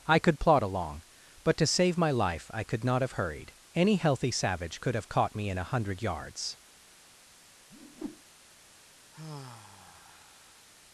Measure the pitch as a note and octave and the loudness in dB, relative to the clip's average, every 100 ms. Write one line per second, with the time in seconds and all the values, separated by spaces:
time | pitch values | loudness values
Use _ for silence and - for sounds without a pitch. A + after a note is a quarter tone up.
0 | - D#3+ F3+ D3 - C#3+ G#2 F#2+ D#2+ D2 | 4 4 4 4 6 6 4 -2 -4 -8
1 | - - - - - - D#3 - F3+ E3+ | -14 -20 -20 -4 0 2 2 4 2 2
2 | D#3+ B2+ F#2+ E2 - A2 - A#2+ B2 B2+ | 2 2 0 -2 -8 -8 -4 -2 0 0
3 | C3 - F2+ D2+ - - - E3 G3 G3+ | -2 -2 -6 -6 -14 -20 -6 2 4 4
4 | D#3+ C3 C3 - A2+ F2 E2+ - C3 A2+ | 2 2 0 -2 -2 -2 -6 -6 -4 -4
5 | - C#3 G#2+ G#2+ G#2 F#2 F2+ B2+ G2+ F#2 | -2 0 0 -2 -4 -4 -2 -4 -2 -4
6 | G#2+ D#2 D2 - - - - - - - | -4 -6 -10 -10 -10 -10 -20 -20 -20 -20
7 | - - - - - - - - - - | -20 -20 -20 -20 -20 -20 -20 -20 -20 -12
8 | - - - - - - - - - - | -12 -12 -20 -20 -20 -20 -20 -20 -20 -20
9 | - - D#3 D3 C3 A#2 G#2 G2 F#2 - | -20 -18 -14 -14 -14 -18 -20 -20 -20 -20
10 | - - - - - - - - - | -20 -20 -20 -20 -20 -20 -20 -20 -20